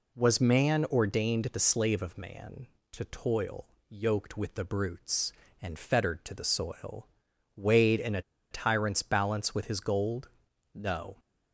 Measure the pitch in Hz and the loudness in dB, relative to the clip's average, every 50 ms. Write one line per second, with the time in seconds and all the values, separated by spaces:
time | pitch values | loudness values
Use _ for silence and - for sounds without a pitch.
0 | _ _ _ 117 120 120 113 - 127 120 120 131 139 147 156 156 151 - - 127 | _ _ _ 2 4 4 6 6 6 6 6 6 4 4 2 0 0 2 2 2
1 | 110 98 - 110 107 113 117 113 110 - - 101 - - - 117 110 113 107 101 | 2 2 2 0 0 2 0 0 -2 -4 0 2 2 2 4 4 2 2 2 0
2 | 95 85 - - - - - - - - - - 127 - _ _ _ _ - - | -2 -6 -8 -12 -14 -12 -14 -14 -14 -14 -14 -16 -16 -18 _ _ _ _ -10 -10
3 | 107 _ - - - 127 113 110 95 90 - - - _ _ _ _ _ 110 101 | -10 _ -10 -4 -2 0 0 0 0 -4 -6 -12 -16 _ _ _ _ _ -12 -2
4 | 107 113 107 101 - - - 107 101 - _ - 92 92 - 98 101 90 87 - | 0 0 0 0 -2 -6 -6 -6 -6 -6 _ -8 -6 -4 -2 -2 -2 -2 -4 -8
5 | _ - - - - - - - - - _ _ - 90 80 - - - 131 120 | _ -2 -2 -2 -2 -4 -6 -14 -20 -20 _ _ -10 -10 -10 -10 -2 0 2 2
6 | 104 90 82 - _ - 92 - - - - - 87 85 85 - - - - 104 | 2 0 -4 -6 _ -14 -12 -6 -2 -2 0 0 -2 -6 -8 -12 -12 -12 -12 -14
7 | - _ _ _ _ _ _ _ _ _ _ - 98 104 113 117 113 110 113 101 | -16 _ _ _ _ _ _ _ _ _ _ -2 2 6 6 6 6 6 4 2
8 | - 117 104 - - _ _ _ _ _ - - - 117 110 107 107 107 95 - | 0 -2 -4 -4 -4 _ _ _ _ _ -14 -4 0 0 0 2 0 0 0 -2
9 | - _ 110 101 101 101 107 104 - - - 104 - - 110 95 - - 101 101 | -2 _ 0 2 2 0 -2 -2 -4 -4 -4 -4 -4 -4 -6 -4 -2 0 0 0
10 | 101 110 117 127 - - _ _ _ _ _ _ _ _ _ - 101 101 87 82 | 0 0 -4 -6 -10 -14 _ _ _ _ _ _ _ _ _ -8 -4 -4 -4 -4
11 | 85 98 104 - _ _ _ _ _ _ | -6 -10 -14 -18 _ _ _ _ _ _